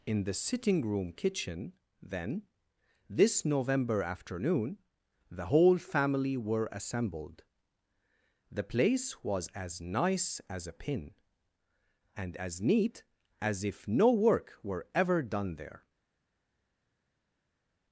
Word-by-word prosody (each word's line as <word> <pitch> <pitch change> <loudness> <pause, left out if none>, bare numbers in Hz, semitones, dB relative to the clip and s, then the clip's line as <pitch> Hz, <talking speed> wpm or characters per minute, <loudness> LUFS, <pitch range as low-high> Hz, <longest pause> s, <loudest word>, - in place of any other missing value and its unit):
In 105 -3 0
the 100 +1 -3
sitting 205 - +1
room 100 -5 -2
kitchen, 190 - -4 0.3
then, 100 - -6 0.7
this 210 -2 +5
November 135 -6 +1
afternoon, 90 0 -2 0.5
the - - -8
whole 175 +5 +7
family 140 -4 0
were 110 -2 -1
assembled. 100 -7 -5 1.1
The - - -4
place 255 - +1
was 95 -3 -2
as 90 -3 -7
nice 180 - 0
as 90 -2 -8
a 85 - -10
pin, 120 - -7 1.0
and 90 -2 -7
as 90 -1 -6
neat 215 - +2 0.4
as 105 -2 -1
if 100 - -5
no 205 - +6
work 230 -1 +3
were - - -6
ever 180 -3 +3
done 100 - -4
there. 75 -1 -14
115 Hz, 110 wpm, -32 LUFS, -, 1.1 s, whole